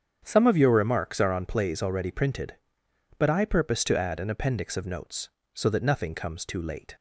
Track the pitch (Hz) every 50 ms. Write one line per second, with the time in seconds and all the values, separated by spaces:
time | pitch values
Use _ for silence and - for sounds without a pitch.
0 | _ _ _ _ _ - - 214 233 247 208 160 135 127 117 107 104 113 123 101
1 | 82 _ - - 104 95 92 92 92 - - 117 101 90 80 - 104 95 92 95
2 | 90 90 - - 143 139 123 - - - - _ _ _ _ _ _ _ _ _
3 | _ _ - _ 160 147 156 185 214 - - 175 151 - 117 - - - - -
4 | 92 90 82 - 92 107 107 - - 135 127 98 85 - - 95 90 92 90 78
5 | - _ - - - _ _ _ _ _ _ - - 113 101 98 107 135 143 -
6 | - 78 82 - - 85 80 80 - - - 95 82 80 76 - _ - - _